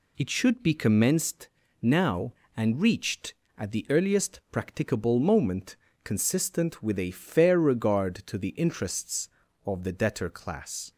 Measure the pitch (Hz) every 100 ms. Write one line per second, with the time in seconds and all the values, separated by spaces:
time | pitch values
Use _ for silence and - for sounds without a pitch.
0 | _ - 139 - 254 247 165 151 117 107
1 | 117 160 - - - _ _ _ 117 156
2 | 175 90 120 _ _ - 110 123 226 180
3 | - - - _ _ - 104 107 - 147
4 | 196 196 - - _ 120 - - - 117
5 | 117 120 156 220 113 95 - - _ _
6 | - 101 - 185 - - 170 - 107 98
7 | 90 92 - - 175 180 151 123 110 101
8 | 95 87 - 104 95 - 170 - 92 -
9 | - - - _ _ _ - 92 92 90
10 | 107 - 87 - - 73 71 - -